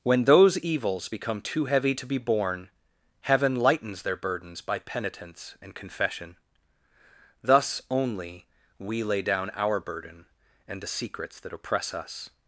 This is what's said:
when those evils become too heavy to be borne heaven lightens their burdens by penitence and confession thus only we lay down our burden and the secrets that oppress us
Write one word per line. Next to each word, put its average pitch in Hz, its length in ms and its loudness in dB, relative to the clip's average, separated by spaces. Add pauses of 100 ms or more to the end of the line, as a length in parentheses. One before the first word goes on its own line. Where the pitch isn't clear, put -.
when 123 220 4
those 175 340 8
evils 117 500 -2
become 107 340 -6
too 156 240 -2
heavy 135 300 2
to 131 100 -10
be 135 120 -4
borne 101 520 0 (520)
heaven 135 340 2
lightens 120 460 2
their 95 140 -2
burdens 87 460 -6
by 101 180 -4
penitence - 840 -10
and 95 140 -16
confession 87 640 -6 (1040)
thus 135 380 4 (100)
only 101 560 -2 (320)
we 110 240 -4
lay 104 180 0
down 95 340 0
our 104 240 0
burden 82 460 -12 (420)
and 95 140 -10
the - 60 -10
secrets - 540 -8
that 87 120 -10
oppress - 400 -4
us - 360 -10 (180)